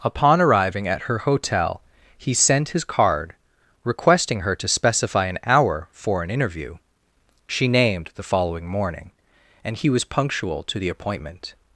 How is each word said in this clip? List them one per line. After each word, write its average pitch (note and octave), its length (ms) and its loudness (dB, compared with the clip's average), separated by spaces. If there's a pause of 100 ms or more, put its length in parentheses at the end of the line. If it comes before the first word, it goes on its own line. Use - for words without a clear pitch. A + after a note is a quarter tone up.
Upon D3 380 4
arriving G2+ 460 2
at F2+ 160 -2
her A2+ 160 -4
hotel, G#2+ 640 0 (360)
he - 160 -4
sent C#3 360 2
his E3+ 140 -2
card, D#2+ 500 0 (500)
requesting A#2+ 580 2
her F#2 140 0
to - 120 -8
specify G#2+ 600 0
an F2+ 180 -4
hour A#2 460 2
for F#2 320 -4
an E2+ 60 -6
interview. F2 460 -4 (720)
She - 220 0
named A#2 480 2
the G2 80 -10
following E2+ 440 -2
morning, F2+ 440 -4 (520)
and A2 140 -6
he D3+ 120 0
was B2 140 2
punctual F#2+ 600 -4
to - 160 -8
the F#2 100 -2
appointment. E2+ 680 -10 (200)